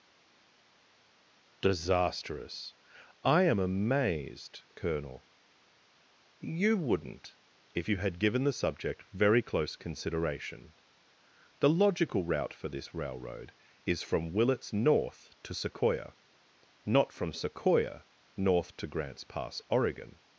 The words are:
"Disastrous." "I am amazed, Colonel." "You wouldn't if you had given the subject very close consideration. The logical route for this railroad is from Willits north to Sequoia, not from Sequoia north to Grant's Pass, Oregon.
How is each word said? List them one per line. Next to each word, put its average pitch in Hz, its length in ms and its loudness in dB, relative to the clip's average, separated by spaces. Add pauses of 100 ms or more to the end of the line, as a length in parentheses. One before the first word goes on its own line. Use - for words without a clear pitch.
(1600)
"Disastrous." 87 1120 0 (480)
"I 160 220 4
am 123 140 4
amazed, 95 1040 -2 (100)
Colonel." 71 520 -4 (1120)
"You 202 380 0
wouldn't 85 600 -2 (380)
if 87 140 -2
you 101 80 2
had 90 220 -2
given 107 260 2
the 139 80 2
subject 76 500 -4 (100)
very 104 300 4
close 78 340 -2
consideration. 78 1000 -6 (840)
The 143 100 4
logical 175 560 2
route 76 280 0
for - 160 -8
this 69 260 -8
railroad 64 580 -8 (320)
is 87 180 0
from 82 320 0
Willits 120 400 2
north 107 600 0 (100)
to - 120 -10
Sequoia, - 600 -2 (680)
not 123 280 4
from 82 200 -4
Sequoia - 720 0 (320)
north 92 400 2
to 82 100 -8
Grant's 73 360 -8
Pass, - 460 -8
Oregon. 92 500 0 (200)